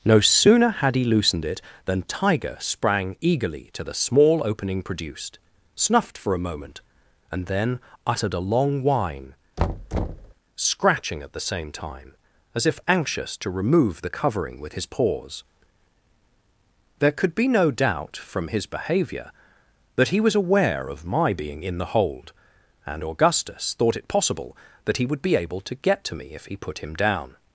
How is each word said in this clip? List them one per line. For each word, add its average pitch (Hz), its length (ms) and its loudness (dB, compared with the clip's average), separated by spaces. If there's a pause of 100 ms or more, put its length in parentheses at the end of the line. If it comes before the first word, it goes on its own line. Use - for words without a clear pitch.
No 110 160 8
sooner 233 500 6
had 135 260 0
he 127 100 2
loosened 104 400 2
it 80 160 -6 (240)
than 92 220 0
Tiger 147 520 0
sprang 98 640 -2
eagerly 110 520 0
to - 100 -10
the 76 100 -8
small 151 500 4
opening 98 380 -2
produced, 82 560 -8 (380)
snuffed - 420 0
for - 160 -2
a 87 120 -2
moment, 71 360 -10 (500)
and 90 140 -4
then 107 340 -2 (280)
uttered 110 260 -2
a 90 60 -2
long 131 420 0
whine, 87 520 -2 (1200)
scratching - 640 0
at 71 120 -14
the 76 80 -8
same 80 300 -6
time, 67 440 -12 (380)
as 117 140 0
if 151 220 0
anxious 151 480 -2
to - 140 -6
remove 101 500 2
the 80 80 -6
covering 80 520 -4
with 76 120 -10
his - 140 -8
paws. 71 580 -2 (1500)
There 147 140 4
could 165 220 0
be 233 120 2
no 196 240 4
doubt, 104 460 -2
from 85 320 -4
his 107 180 -2
behaviour, 135 640 -4 (640)
that - 140 4
he 202 120 2
was 214 140 4
aware 170 540 2
of 71 160 -10
my 120 280 0
being 76 300 -6
in 90 160 -4
the 87 80 -4
hold, 80 460 -2 (520)
and 78 200 -8
Augustus - 720 -2
thought 117 180 2
it - 120 -12
possible 71 480 -2 (280)
that - 120 -2
he 123 80 0
would 139 160 -4
be 180 140 2
able 90 260 -4
to - 140 -8
get - 300 0
to - 100 -6
me 67 180 -10
if 76 140 -14
he 98 100 -8
put - 220 -8
him 78 160 -10
down. 87 400 0 (200)